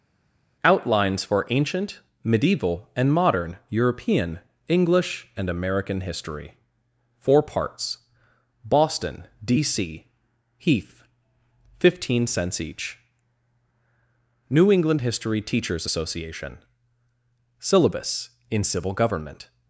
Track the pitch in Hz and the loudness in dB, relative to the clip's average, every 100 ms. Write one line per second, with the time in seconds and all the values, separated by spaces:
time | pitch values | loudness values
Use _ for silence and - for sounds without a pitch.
0 | _ _ _ _ _ _ 160 190 127 107 | _ _ _ _ _ _ 2 4 4 2
1 | 98 95 - 101 - 127 147 185 202 - | 2 0 0 0 2 0 0 -2 -6 -10
2 | _ _ 117 113 147 196 90 85 - - | _ _ 0 2 2 0 -2 -4 -6 0
3 | 135 160 180 90 85 85 _ 107 123 120 | 2 4 2 0 -4 -10 _ 0 0 0
4 | - 180 85 82 _ _ - 175 175 180 | 0 0 0 -8 _ _ -2 0 4 2
5 | 175 - - - 92 87 92 98 98 95 | 0 -10 -12 -6 -4 -2 -2 -2 -2 -6
6 | 92 80 - 73 73 _ _ _ _ _ | -6 -8 -10 -10 -12 _ _ _ _ _
7 | _ _ - 143 143 - 78 - - - | _ _ 4 4 4 -4 -4 -8 -10 -10
8 | _ _ _ _ _ _ 107 147 156 - | _ _ _ _ _ _ 0 2 2 0
9 | 80 - 90 _ 104 127 143 - 85 80 | -8 -8 -18 _ 0 0 0 -4 -6 -8
10 | _ _ _ _ _ _ - 117 - _ | _ _ _ _ _ _ 2 2 0 _
11 | _ _ _ _ _ _ _ - 180 180 | _ _ _ _ _ _ _ 2 2 2
12 | - 120 120 - 90 - 80 - - - | -2 0 0 -2 -4 -6 -8 -8 -12 -12
13 | _ _ _ _ _ _ _ _ _ _ | _ _ _ _ _ _ _ _ _ _
14 | _ _ _ _ _ 139 196 190 156 156 | _ _ _ _ _ 4 6 6 4 0
15 | 123 - 113 110 - 120 - 82 - 85 | 0 -4 -2 -4 0 -2 -2 -4 -4 -4
16 | 78 85 82 - 69 - _ _ _ _ | -4 -6 -10 -10 -12 -14 _ _ _ _
17 | _ _ _ _ _ _ - 196 131 82 | _ _ _ _ _ _ 2 4 4 0
18 | - - - _ _ 110 101 92 90 98 | -6 -8 -10 _ _ -2 -2 -4 -4 -2
19 | 113 90 76 76 - _ | 0 0 -6 -16 -20 _